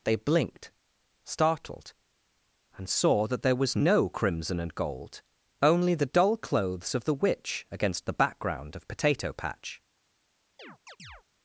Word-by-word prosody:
They 110 Hz, -, +2 dB
blinked, 150 Hz, -, -1 dB, 0.5 s
startled, 160 Hz, -1 st, -2 dB, 0.8 s
and 95 Hz, -1 st, -11 dB
saw 105 Hz, +1 st, +3 dB
that 125 Hz, +2 st, -4 dB
there 130 Hz, -1 st, +4 dB
was 130 Hz, 0 st, 0 dB
no 200 Hz, +7 st, +4 dB
crimson 85 Hz, -3 st, -2 dB
and 85 Hz, -2 st, -6 dB
gold, 65 Hz, -, -7 dB, 0.4 s
only 175 Hz, +4 st, +5 dB
the 150 Hz, -4 st, 0 dB
dull 180 Hz, -, +3 dB
clothes 90 Hz, -, -2 dB
of 125 Hz, -, -2 dB
the 155 Hz, -, +1 dB
witch 140 Hz, -, -2 dB
against -, -, -2 dB
the -, -, -3 dB
background 75 Hz, +2 st, -2 dB
of -, -, -14 dB
potato -, -, 0 dB
patch. -, -, -9 dB
130 Hz, 130 wpm, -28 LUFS, -, 0.8 s, only